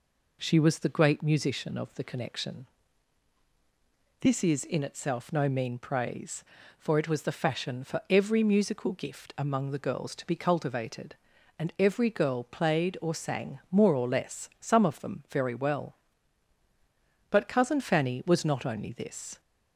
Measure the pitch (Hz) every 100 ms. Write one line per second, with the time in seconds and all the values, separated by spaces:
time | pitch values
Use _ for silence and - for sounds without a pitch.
0 | _ _ _ _ - 160 156 - 151 -
1 | 147 151 151 151 147 - - 123 120 -
2 | 131 127 113 - - - 127 _ _ _
3 | _ _ _ _ _ _ _ _ _ _
4 | _ _ 269 240 180 143 - 165 139 -
5 | 147 120 - 156 143 131 127 120 - 131
6 | 120 - 196 - - - - _ - 156
7 | 160 151 - - 135 120 - 127 135 -
8 | - 185 202 220 214 202 202 214 240 190
9 | 139 - - - 143 135 139 139 143 -
10 | 156 - - 170 - 170 139 123 113 -
11 | 151 - _ _ _ - 156 - 196 190
12 | 233 - 147 123 120 - 160 156 180 -
13 | 160 160 - 127 - 135 _ 190 214 135
14 | 123 127 - - - _ - 233 190 -
15 | - - _ 147 127 117 139 139 127 _
16 | _ _ _ _ _ _ _ _ _ _
17 | _ _ _ - - 247 247 302 - 170
18 | 131 123 156 175 160 135 139 107 90 -
19 | - - - - _ _ _